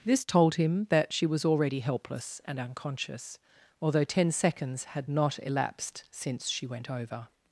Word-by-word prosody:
This 260 +4 +3
told 165 -6 +6
him 175 +5 +2
that 155 -1 +4
she 170 - +2
was 155 -1 0
already 150 -4 +3
helpless 125 -2 -5
and 145 -2 -6
unconscious, 130 +2 -7 0.4
although 155 -1 +3
ten 175 +2 +3
seconds 145 -6 0
had 145 -1 -7
not 145 -1 +1
elapsed 135 0 -3
since 125 -4 -6
she - - -1
went 125 0 -9
over. 115 -2 -7
145 Hz, 160 wpm, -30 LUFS, 130-160 Hz, 0.4 s, told